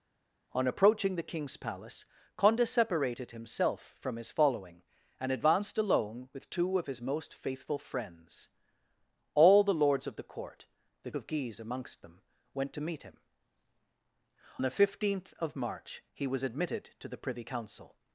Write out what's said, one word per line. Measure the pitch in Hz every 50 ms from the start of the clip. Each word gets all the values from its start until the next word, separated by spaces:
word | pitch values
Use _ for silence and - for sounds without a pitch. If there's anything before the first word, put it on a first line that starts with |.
| _ _ _ _ _ _ _ _ _ _
On | - 127 131
approaching | 127 - - 190 208 226 - - 196 185
the | 170 160 -
king's | - 160 147 135 -
palace | - - 120 98 95 101 120 - - - _ _ - _ _ _
Conde | - 180 214 226 226 240
separated | 226 - 247 226 - 185 156 139 127 120 - 123 -
himself | - 113 117 - - - 185 156 104 - - - - _
from | - 135 117
his | 117 117 -
following, | - - 151 143 123 107 92 90 87 87 _ _ _ _ _ _ _ _
and | 135 131
advanced | 131 120 107 151 165 196 208 - - 220
alone | 220 202 170 131 110 104 113 123 127 -
with | _ 135 - _
two | - 175 175 185 190 185
of | -
his | - 131 117
most | 120 131 143 160 156 - -
faithful | - - 143 135 131 - - 147
friends. | 143 - - - 131 110 95 85 82 82 - - - - - _ _ _ _ _ _ _ _ _ _ _ _ _ _ _ _ _
All | 147 156 185 196 208
the | 196 196 185
lords | 156 151 143 139 135 -
of | 139 113
the | -
court, | 117 - - 120 101 80 - _ - _ _ _ _ _ _ _
the | - 127 -
Of | 143 110
Guise | - 156 151 135 117 104 110
amongst | 110 113 123 131 123 - - _ -
them, | 85 82 - _ _ _ _ _ _ _
went | 139 135 139 -
to | 147
meet | 151 170 165 147
him. | - 98 - _ _ _ _ _ _ _ _ _ _ _ _ _ _ _ _ _ _ _ _ _ _ _ _ _ - - - -
The | 131 131
fifteenth | - - 202 196 - _ 208 202 202 190 180 - - -
of | 170 151 -
March | 135 123 110 95 - _ - - - _ _ _
he | - 139
was | 131 131 123 123
admitted | 127 113 139 180 - 127 104 - - _ _
to | -
the | 123 127
privy | - - 135 117 123 113
council. | - 131 120 113 107 - - 90 - _ _ _ _